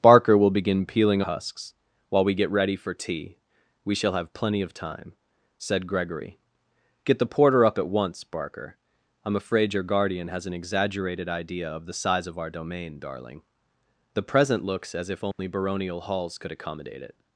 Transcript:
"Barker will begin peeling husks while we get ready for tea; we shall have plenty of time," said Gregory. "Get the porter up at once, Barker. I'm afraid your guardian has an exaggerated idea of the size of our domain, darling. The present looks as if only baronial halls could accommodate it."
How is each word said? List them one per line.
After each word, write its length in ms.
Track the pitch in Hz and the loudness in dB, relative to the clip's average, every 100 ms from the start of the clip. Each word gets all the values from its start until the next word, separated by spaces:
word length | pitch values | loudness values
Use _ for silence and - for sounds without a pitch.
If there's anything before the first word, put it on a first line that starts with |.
"Barker 340 | 117 120 - | 12 10 10
will 160 | 104 101 | 6 6
begin 360 | 98 95 95 92 | 2 0 0 0
peeling 340 | 110 107 101 | 2 2 2
husks 540 | 92 62 - - - _ _ _ _ | 0 -4 -8 -14 -18 _ _ _ _
while 160 | 98 | 2
we 80 | 95 | 2
get 160 | 95 98 | 2 0
ready 260 | 101 98 | 2 0
for 200 | 95 - | -2 -6
tea; 420 | 87 - 82 87 _ _ _ _ _ | -8 -6 -8 -8 _ _ _ _ _
we 80 | - | -4
shall 200 | 104 107 | 0 0
have 200 | 92 85 | -2 -6
plenty 300 | - 110 104 | -4 -2 0
of 100 | 92 | -4
time," 400 | - 82 - - _ _ _ _ _ | -8 -12 -12 -16 _ _ _ _ _
said 260 | - 98 | -2 -2
Gregory. 540 | 90 95 87 80 - - _ _ _ _ _ _ | 0 -2 -2 -6 -10 -16 _ _ _ _ _ _
"Get 140 | - 127 | -2 0
the 80 | 120 | 0
porter 360 | - 143 131 | 6 6 8
up 140 | 110 104 | 4 4
at 100 | 85 | -2
once, 360 | 104 95 - | 0 -2 -6
Barker. 540 | - 80 73 - 58 - _ _ _ _ | -10 -8 -8 -10 -16 -18 _ _ _ _
I'm 100 | 104 | -4
afraid 400 | 101 - 113 107 | -4 0 2 2
your 80 | 101 | 0
guardian 460 | 90 101 101 90 85 | 0 0 2 -2 -6
has 180 | 90 92 | -6 -6
an 80 | |
exaggerated 760 | 87 87 98 101 95 92 90 87 | -8 -4 0 0 -2 -4 -4 -6
idea 400 | 85 82 90 82 | -6 -6 -6 -6
of 160 | 78 | -8
the 80 | 85 | -10
size 320 | - 98 92 | -6 0 0
of 140 | 87 85 | -2 -8
our 100 | 80 | -10
domain, 500 | 85 82 87 85 73 | -8 -10 -10 -10 -12
darling. 440 | 71 65 60 64 _ _ _ _ _ _ _ | -12 -12 -14 -18 _ _ _ _ _ _ _
The 80 | - | -6
present 400 | - 135 139 113 | 2 2 4 2
looks 320 | 95 95 - | -2 -6 -6
as 160 | 87 90 | -8 -6
if 120 | 92 | -6
only 240 | 101 98 92 | -6 -6 -6
baronial 540 | 95 95 98 95 87 | -4 -2 -2 -4 -6
halls 380 | - 95 87 - | -6 -6 -6 -10
could 120 | 87 | -12
accommodate 520 | 80 - 76 71 65 | -10 -10 -10 -12 -14
it." 120 | 64 _ _ | -16 _ _